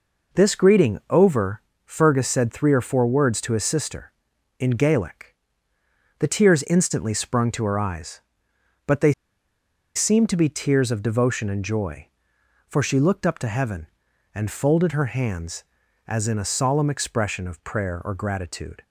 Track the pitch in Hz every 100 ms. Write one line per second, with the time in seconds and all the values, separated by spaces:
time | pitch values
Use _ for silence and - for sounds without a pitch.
0 | _ _ _ - 202 - 190 214 135 98
1 | _ 156 196 131 95 107 _ _ _ -
2 | 156 135 123 135 117 - 147 135 - 131
3 | 120 131 135 110 - 113 - 156 - 73
4 | - _ _ _ _ _ 127 117 143 147
5 | 82 - - _ _ _ _ _ _ _
6 | _ _ 151 - 202 160 - 175 - 127
7 | 104 107 - 123 117 - 107 101 101 85
8 | 76 - _ _ _ _ _ _ - 143
9 | 151 139 _ _ _ _ _ _ _ -
10 | - 220 226 175 156 - 143 139 120 113
11 | 113 110 123 - 107 101 98 110 95 69
12 | - _ _ _ _ _ _ 151 - 135
13 | 151 202 175 - 120 117 127 90 80 _
14 | _ _ _ - 107 - 139 165 175 139
15 | 131 127 123 87 82 - _ _ _ _
16 | - 113 107 107 98 - 131 143 147 139
17 | - 120 104 - 90 85 - 110 95 87
18 | 92 95 101 95 87 - 78 80 _